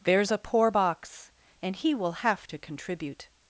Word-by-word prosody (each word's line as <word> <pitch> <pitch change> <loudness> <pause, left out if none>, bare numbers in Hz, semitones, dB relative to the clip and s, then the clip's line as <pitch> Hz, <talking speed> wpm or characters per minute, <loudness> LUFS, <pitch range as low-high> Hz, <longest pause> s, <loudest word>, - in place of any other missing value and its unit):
There's 195 +4 +4
a 215 - +2
poor 225 +2 +3
box, 190 -7 -1 0.3
and 185 +1 -3
he 310 +8 +1
will 175 -8 -3
have 220 -6 +1
to 155 - -10
contribute. 150 0 -9
185 Hz, 170 wpm, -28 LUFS, 170-220 Hz, 0.3 s, There's